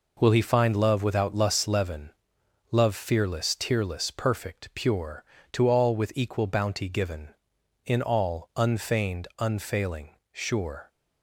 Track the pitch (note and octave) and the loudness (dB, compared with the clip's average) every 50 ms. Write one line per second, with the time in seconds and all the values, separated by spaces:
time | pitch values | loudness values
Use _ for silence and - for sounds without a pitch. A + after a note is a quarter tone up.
0 | _ _ _ - B2 A2+ G#2+ A2+ G#2+ - - A#2+ A#2 A#2 G#2+ G#2 G#2+ A2 G#2+ G2+ | _ _ _ 4 4 6 6 4 4 4 4 4 4 4 4 4 4 4 4 4
1 | G2+ G#2 G2 G2+ G2 G2 G2+ G#2 G#2+ G2+ - - - G#2+ G#2 G2+ G2 F2+ E2 D2+ | 2 2 2 2 0 0 2 2 2 2 2 0 0 2 2 0 0 -2 -6 -10
2 | D2 D2 _ _ _ _ _ _ _ _ _ _ _ _ - A2+ A#2 A2 G2 - | -12 -16 _ _ _ _ _ _ _ _ _ _ _ _ 2 4 4 4 2 -4
3 | - - B2 A2 G#2 F#2 F2 D#2+ - - - _ - - C3 A2+ G#2 F#2 D#2 - | -2 0 2 2 2 0 -2 -4 -4 -4 -4 _ -2 -2 0 0 0 -4 -4 -6
4 | - - - - - C3+ A2+ - - F#2 - _ - - _ - - C3 G#2+ F#2 | -6 -8 -8 -2 0 0 0 0 -6 -14 -14 _ -20 -16 _ -2 0 0 0 0
5 | D#2+ D2+ D2+ - _ _ - - _ _ - - B2 B2 B2 B2 B2 A#2+ A#2 G#2+ | -4 -8 -12 -14 _ _ -20 -20 _ _ 0 2 2 4 4 4 4 2 2 0
6 | A2 - - C3+ B2 - - - A2 G2 - G#2 G2+ G#2 F#2+ - G2+ F#2 F2+ G2+ | -2 -2 -2 -4 -4 -4 -2 -2 -2 0 0 -2 -2 -2 -4 -4 -6 -4 -2 -2
7 | F#2+ F2 E2 D#2 D2+ D2+ - _ _ _ _ _ _ _ _ _ _ - B2 B2 | -2 -2 -4 -12 -12 -16 -20 _ _ _ _ _ _ _ _ _ _ -2 0 0
8 | B2+ - A#2+ A2 G2 F2 E2+ E2 - _ _ - A#2 A#2 A#2 G#2+ - - A#2 A2 | 0 0 0 0 0 0 -2 -6 -10 _ _ 0 2 2 2 -2 -2 -2 0 0
9 | G#2 F#2+ F2+ F2 F2+ - _ - A2+ A2+ A2 G2+ - - - G#2 G2+ F#2 E2 D#2 | 0 -2 -4 -6 -10 -12 _ -4 -2 -2 -2 -4 -4 -2 -2 -2 -2 -2 -4 -8
10 | D2 D2+ _ _ _ _ _ - - - B2 A2 F2 D#2 C#2+ C2+ - _ _ _ | -10 -16 _ _ _ _ _ -10 -6 -2 -2 -2 -2 -4 -8 -10 -16 _ _ _
11 | _ _ _ _ | _ _ _ _